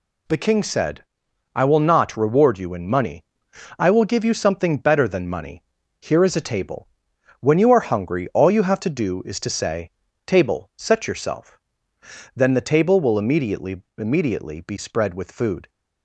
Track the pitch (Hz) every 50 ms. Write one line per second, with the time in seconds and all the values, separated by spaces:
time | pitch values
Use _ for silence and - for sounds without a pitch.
0 | _ _ _ _ _ _ 160 147 - 214 220 214 185 - - 120 87 76 73 -
1 | _ _ _ _ _ _ _ _ _ _ _ 120 131 139 151 156 151 160 170 147
2 | 113 - - 110 110 107 113 135 151 135 107 92 92 87 90 87 85 92 120 139
3 | 123 82 73 87 _ _ _ _ _ _ _ - - - - - 160 175 202 233
4 | 226 180 240 233 202 226 220 - - 202 196 - - 175 151 117 - 147 156 147
5 | 131 107 95 92 90 87 90 85 76 71 - - _ _ _ _ _ _ _ _
6 | - - 151 165 185 185 - 165 - - 120 98 87 - 69 - - _ _ _
7 | _ _ _ _ _ _ _ _ - 131 151 175 214 247 247 226 - - 127 104
8 | 92 - 90 90 90 - _ 110 139 175 208 220 190 180 196 - - 185 147 120
9 | 110 92 92 92 - - 92 - - 120 - - - 85 80 85 85 - _ _
10 | _ _ _ _ _ - 185 185 151 110 85 71 - _ _ - - - 226 220
11 | - - 92 - - 95 - - _ _ _ _ _ _ _ _ _ _ _ _
12 | _ - - - - - _ 117 131 127 131 123 - - 151 156 160 165 190 196
13 | 156 123 107 104 104 117 147 165 135 104 92 - 85 95 95 92 _ _ _ -
14 | 107 107 131 175 175 131 95 - - 76 76 85 82 - 104 95 - - - 117
15 | 107 98 87 95 90 - _ - 123 110 90 71 - _ _ _ _ _ _ _